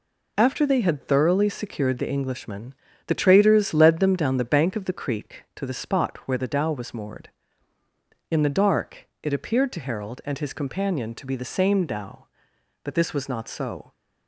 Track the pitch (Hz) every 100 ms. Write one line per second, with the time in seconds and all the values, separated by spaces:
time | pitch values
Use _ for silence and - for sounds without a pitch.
0 | _ _ _ - 247 - 285 262 185 151
1 | - 139 160 190 208 - 196 - 131 127
2 | 131 139 131 127 - 101 120 - _ _
3 | - - 190 190 208 214 202 151 160 165
4 | 190 185 143 131 120 147 170 208 185 -
5 | - 110 - - _ - 127 127 - 190
6 | 131 - - 127 127 143 156 139 120 117
7 | 104 - - _ _ _ _ _ _ _
8 | _ _ _ 156 147 143 202 135 - -
9 | _ _ 151 139 - 240 269 175 127 110
10 | 104 120 - 143 147 - 139 185 196 165
11 | 113 117 131 131 123 - 190 202 160 107
12 | 98 - _ _ _ _ _ _ - -
13 | 165 147 131 120 - - 131 85 - _
14 | _ _